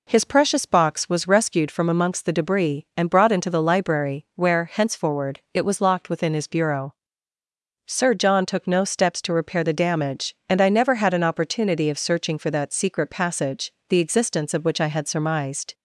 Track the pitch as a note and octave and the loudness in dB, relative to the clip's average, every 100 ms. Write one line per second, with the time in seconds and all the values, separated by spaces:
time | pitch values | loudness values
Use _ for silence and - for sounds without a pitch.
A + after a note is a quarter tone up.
0 | _ A3+ - C#4 D4 D4 - F#3 D#3+ - | _ 0 4 2 2 0 2 2 2 0
1 | - F3 F3+ G3+ - F3 D3+ - E3+ E3+ | -4 -4 2 2 2 -2 -2 -2 0 2
2 | F3 F3+ - E3+ D#3+ G3 E3 C#3+ - - | 0 -2 -4 -2 -2 0 0 -4 -8 -4
3 | E3+ F#3 A3 F#3+ F3 E3+ E3 F#3 F#3 D3+ | 2 4 4 2 0 0 2 0 2 -2
4 | C#3+ C#3 _ - F3 E3+ E3+ - A3 - | -2 -6 _ -2 0 0 -2 -2 -2 -2
5 | D#3+ D3 C#3 C#3+ _ F#3 F#3 G3 F#3+ F#3 | -2 -2 -4 -6 _ -2 -2 0 2 0
6 | - E3+ E3 D#3 - E3 D#3+ C#3+ C3+ _ | -4 -4 -2 -2 -2 -2 0 -2 -6 _
7 | _ _ _ _ _ _ _ _ - - | _ _ _ _ _ _ _ _ -10 0
8 | B3+ G3+ G3 G3 F#3 F#3 - F3+ G3 - | 0 2 2 2 0 -4 0 0 0 0
9 | F3+ - - E3 D3+ F3 E3 D#3 F3 E3+ | 0 0 -2 -2 0 -2 -2 0 0 0
10 | C#3+ C3+ - _ - F#3+ G3 G#3 B3+ A#3+ | -2 -4 -10 _ -2 2 4 4 2 2
11 | G3+ F3 E3 E3 E3 - G#3 D#3+ D3+ C#3+ | 2 2 0 0 -4 -2 0 0 0 -2
12 | - E3+ - D#3 D#3+ D3 C#3+ - F#3+ - | -2 -2 -2 -4 -4 -4 -4 -2 -2 -2
13 | D3 - F3 - C#3 C3 - _ _ F3+ | -4 -2 -4 -2 -4 -4 -10 _ _ 0
14 | E3 A3 A#3+ F3 D3+ D#3+ D#3+ D#3 D#3 D#3 | 2 0 0 -4 -2 -2 -2 -2 -2 -2
15 | D3 D#3+ D#3 D#3+ C3+ C#3 - - | -4 -4 -2 -2 -4 -8 -12 -16